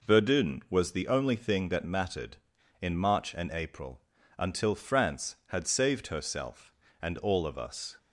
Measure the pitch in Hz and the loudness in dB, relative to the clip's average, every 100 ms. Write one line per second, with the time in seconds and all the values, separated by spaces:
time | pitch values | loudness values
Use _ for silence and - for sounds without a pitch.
0 | - 107 107 143 90 65 - 92 87 92 | 8 6 8 4 2 -2 0 2 2 -2
1 | - 131 135 113 - 95 92 87 82 95 | 0 2 2 -2 0 0 0 -2 0 -2
2 | 90 - 58 - _ _ _ _ 90 85 | -2 -6 -10 -14 _ _ _ _ -4 0
3 | 101 101 - - 85 82 80 - 67 64 | 2 2 0 -6 -6 -4 -6 -8 -12 -12
4 | _ _ _ - 90 - 107 98 - 135 | _ _ _ -4 -4 0 0 0 0 2
5 | 98 69 - - _ 92 82 - 135 127 | 2 -2 -10 -12 _ -6 -2 0 2 0
6 | - 78 - 76 62 - - _ _ _ | -4 -6 -6 -6 -8 -12 -20 _ _ _
7 | 85 85 104 95 78 65 60 - - - | -6 -4 0 2 0 -6 -8 -10 -14 -14
8 | _ | _